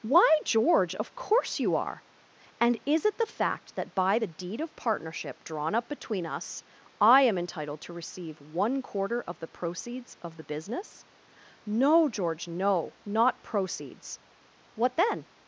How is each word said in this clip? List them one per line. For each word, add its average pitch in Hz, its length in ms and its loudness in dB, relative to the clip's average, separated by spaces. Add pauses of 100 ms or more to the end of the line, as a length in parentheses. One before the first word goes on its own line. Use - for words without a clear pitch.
"Why, 440 440 6
George, 226 500 2
of - 200 -4
course - 440 0
you 202 160 2
are." 95 280 -4 (560)
"And 240 260 2
is 302 200 2
it 427 120 2
the 453 80 0
fact - 500 -4
that 190 200 -6
by 196 240 2
the 233 100 0
deed 180 340 -8
of 330 140 -6
partnership 160 680 -6
drawn 156 300 -2
up 240 140 0
between 190 360 -4
us, 151 380 -6 (380)
I 240 220 8
am 208 160 2
entitled 156 420 -6
to - 120 -14
receive 170 480 -10
one 196 420 -2
quarter 196 400 -2
of - 160 -10
the 165 80 -8
proceeds 240 760 -8
of 165 160 -10
the 160 60 -12
business?" 180 600 -8 (600)
"No, 277 440 4
George, 170 380 -2
no; 175 480 0 (100)
not 220 380 0
proceeds." - 760 -6 (560)
"What 240 220 0
then?" 330 280 0 (220)